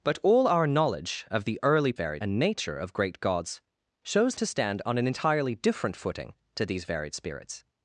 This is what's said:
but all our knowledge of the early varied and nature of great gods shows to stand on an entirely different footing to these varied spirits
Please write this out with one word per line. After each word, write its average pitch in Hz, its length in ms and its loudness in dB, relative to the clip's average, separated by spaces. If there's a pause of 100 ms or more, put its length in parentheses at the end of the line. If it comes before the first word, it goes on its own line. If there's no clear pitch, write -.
but 156 200 0
all 240 240 6
our 170 180 4
knowledge 139 640 0
of 107 160 -2
the 110 160 -2
early 143 320 4
varied 78 300 -4
and 101 200 0
nature 147 380 -2
of 90 160 -6
great 95 280 -2
gods 90 420 -2 (400)
shows 240 340 2
to 226 100 -2
stand 101 400 -2
on 120 120 0
an 123 80 2
entirely 139 480 0
different 117 420 0
footing - 380 -6 (220)
to 110 100 0
these 92 180 -4
varied 76 300 -4
spirits - 520 -10 (180)